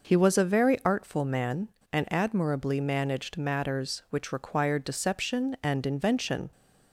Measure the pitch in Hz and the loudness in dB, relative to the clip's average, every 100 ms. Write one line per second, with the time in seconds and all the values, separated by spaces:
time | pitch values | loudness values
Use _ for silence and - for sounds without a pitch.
0 | - 180 190 190 180 208 254 269 - 202 | 4 6 6 6 4 4 4 2 -2 -6
1 | - 147 139 131 123 139 214 _ _ 151 | -4 -4 0 0 0 -2 -6 _ _ -4
2 | - 160 214 214 156 139 135 139 139 139 | -2 -2 0 0 0 0 0 -2 0 0
3 | 139 135 - 165 143 139 139 135 131 - | 0 -4 -6 -4 -2 -2 -2 -4 -4 -8
4 | _ 143 - 135 - 151 147 147 139 135 | _ -6 -4 -8 -4 0 2 0 -2 -2
5 | 185 190 - 247 262 262 147 139 135 143 | -2 -2 -4 -2 -4 -4 -2 -2 -2 0
6 | 196 247 - - - _ _ _ _ | 0 0 -2 -6 -6 _ _ _ _